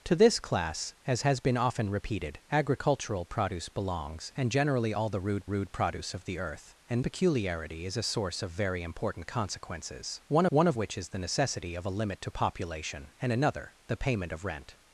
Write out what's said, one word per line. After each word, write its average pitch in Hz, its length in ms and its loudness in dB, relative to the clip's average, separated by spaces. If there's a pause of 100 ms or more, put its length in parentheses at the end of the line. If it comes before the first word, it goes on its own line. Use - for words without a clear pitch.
To 175 100 4
this 214 240 8
class, - 560 -2 (100)
as 127 160 2
has 139 180 4
been 123 180 2
often 117 340 2
repeated, 87 480 -4 (120)
agricultural 135 720 2
produce 92 460 -2
belongs, 85 640 -4
and 123 160 0
generally 127 440 2
all 110 140 0
the 98 120 0
rude 101 260 0
rude 98 240 -2
produce 80 440 -2
of 90 100 -10
the 87 160 -6
earth; 78 340 -8 (160)
and 120 140 0
peculiarity 87 840 0
is 95 120 -4
a - 160 -2
source 98 300 -2
of 87 80 -6
very 92 320 0
important 85 420 -4
consequences; - 1000 -6
one 160 200 6
one 156 180 6
of 131 120 2
which 107 200 -2
is 95 120 -6
the - 100 -6
necessity 90 560 -2
of 87 100 -6
a 98 80 -2
limit 101 300 -2
to - 80 -4
population; 82 800 -4 (100)
and 123 120 0
another, 131 420 0 (120)
the 117 100 -2
payment 98 360 0
of 90 120 -8
rent. 76 320 -6 (160)